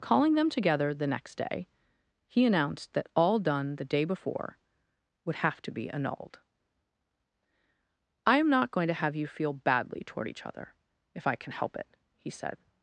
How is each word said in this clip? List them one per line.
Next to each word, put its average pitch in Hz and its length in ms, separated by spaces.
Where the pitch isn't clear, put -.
Calling 277 320
them 311 160
together 147 440
the 147 140
next 135 280
day, - 320
he 247 180
announced 156 480
that - 220
all 185 240
done 143 360
the 143 100
day 147 180
before - 540
would 165 140
have - 240
to - 100
be - 180
annulled. - 500
''I 254 140
am 320 100
not 254 220
going 175 160
to 165 60
have 156 220
you 151 120
feel 147 260
badly 131 520
toward - 220
each - 180
other, - 280
if 165 140
I 127 80
can - 180
help - 240
it," - 100
he - 120
said. - 280